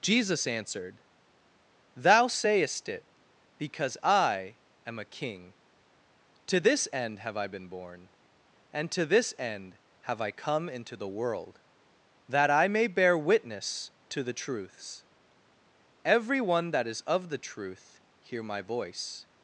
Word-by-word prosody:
Jesus 200 - +3
answered: 110 -6 -5 0.9
Thou 220 - +8
sayest 210 -4 +1
it; - - -8 0.5
because - - -5
I 95 +4 +3 0.3
am 115 -1 -9
a 105 - -9
king. 100 - -10 0.9
To 185 - +3
this 275 +10 +4
end 115 -6 -5
have 110 +1 -8
I 100 -1 -3
been 95 -2 -13
born, 90 0 -15 0.6
and 150 +2 -4
to 175 - +1
this 205 +9 +4
end 100 -7 -8 0.2
have - - -5
I - - -2
come 155 +3 -3
into 120 -3 -11
the 100 - -9
world, 110 +5 -6 0.7
that 145 +3 +4
I 150 +5 +6
may 220 +3 +3
bear 180 -3 +5
witness 445 - 0 0.2
to - - -4
the - - -5
truths. - - -9 1.0
Every 235 +5 +4
one 170 -6 +1
that 120 -5 +1
is 110 0 -6
of 180 -1 -1
the 140 -4 -5
truth 95 -5 -12 0.2
hear 120 -2 -9
my 105 -2 -6
voice. 95 -3 -7
125 Hz, 140 wpm, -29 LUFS, -, 1.0 s, Thou